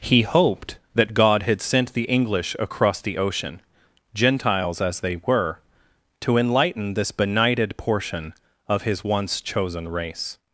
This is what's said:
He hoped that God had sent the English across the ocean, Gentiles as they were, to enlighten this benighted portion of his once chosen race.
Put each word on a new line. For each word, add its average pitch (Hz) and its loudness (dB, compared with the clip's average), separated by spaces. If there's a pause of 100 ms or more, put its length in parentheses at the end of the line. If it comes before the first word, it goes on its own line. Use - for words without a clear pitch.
He 120 4
hoped 143 0 (160)
that 113 2
God 107 4
had 104 0
sent 127 0
the 117 -2
English 110 0
across - 0
the 85 -4
ocean, 92 -4 (540)
Gentiles 104 2
as 90 -2
they 90 -4
were, 95 0 (600)
to 120 2
enlighten 120 0
this 101 -2
benighted 110 0
portion 92 -4 (340)
of 101 0
his 104 -4
once 101 -2
chosen 85 -4
race. 85 -8 (140)